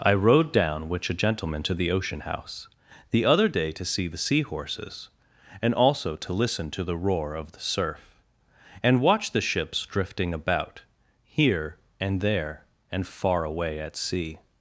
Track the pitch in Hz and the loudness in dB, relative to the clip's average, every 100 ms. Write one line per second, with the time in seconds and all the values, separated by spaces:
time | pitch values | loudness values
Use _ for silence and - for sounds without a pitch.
0 | 101 101 104 143 160 113 82 78 78 87 | 4 6 6 6 6 4 2 0 -4 -4
1 | - 85 107 110 82 76 - 87 85 92 | -2 0 0 0 -2 -2 -2 0 2 0
2 | 92 76 80 85 - - - _ _ - | -2 -8 -6 -8 -8 -16 -16 _ _ -20
3 | - 113 104 165 220 101 80 - 92 - | -2 2 4 4 4 0 -2 -4 -6 -4
4 | 90 82 - 147 143 76 73 - - - | -4 -4 0 0 0 -8 -8 -10 -10 -14
5 | - _ _ _ - - 117 110 127 147 | -18 _ _ _ -20 -2 0 4 4 4
6 | 87 78 - 92 117 - 80 82 85 85 | -6 -6 -4 -2 -2 -2 -6 -4 -4 -2
7 | 95 90 73 78 80 - - - 82 78 | 0 0 -2 -6 -10 -10 -6 -2 -2 -6
8 | - _ _ _ _ _ - - 123 127 | -18 _ _ _ _ _ -20 0 4 6
9 | 143 220 - 113 - 92 76 - - 101 | 6 2 0 -2 -2 -4 -4 -6 -4 -4
10 | 92 - 87 80 76 82 76 - _ _ | -4 -2 -2 -2 0 -2 -2 -12 _ _
11 | _ _ _ - 143 87 78 - _ _ | _ _ _ 2 2 2 -4 -10 _ _
12 | 98 98 104 101 76 78 _ _ _ 92 | -2 0 2 0 -2 -8 _ _ _ -6
13 | 92 - 98 87 78 80 85 76 76 - | -6 -2 0 2 0 -2 -4 -4 -8 -8
14 | - 92 80 80 _ _ | -4 -4 -4 -10 _ _